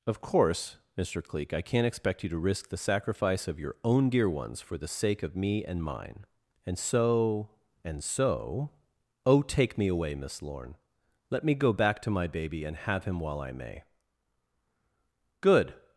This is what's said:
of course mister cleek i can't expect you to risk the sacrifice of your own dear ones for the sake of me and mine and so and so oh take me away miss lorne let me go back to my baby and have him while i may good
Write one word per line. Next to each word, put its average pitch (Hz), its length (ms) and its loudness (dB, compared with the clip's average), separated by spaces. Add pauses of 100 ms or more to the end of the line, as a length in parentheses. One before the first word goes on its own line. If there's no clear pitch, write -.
of 110 120 -2
course - 580 2 (200)
mister 87 240 -4
cleek - 320 -6
i 82 80 0
can't 120 240 0
expect 95 380 -2
you 92 60 -4
to 82 80 -2
risk 95 320 0
the 95 80 -6
sacrifice 101 720 0
of 80 120 -6
your 71 240 -8
own 127 260 4
dear 120 220 4
ones 64 320 -6
for - 160 -8
the 78 100 -6
sake - 340 -2
of 85 140 -6
me 101 280 0
and 85 200 -4
mine 71 420 -10 (400)
and 90 120 -4
so 113 720 0 (340)
and 78 200 -6
so 95 680 -2 (540)
oh 139 160 8
take - 360 0
me 101 100 2
away 82 280 0
miss 69 260 -10
lorne 69 340 -10 (540)
let 131 140 -2
me 151 100 4
go 139 200 4
back 107 300 2
to 110 100 -2
my 87 160 0
baby 80 360 -4
and 78 120 -6
have 95 300 -4
him 90 120 -2
while 76 220 -4
i 65 100 -8
may 62 320 -12 (1600)
good 180 340 6 (220)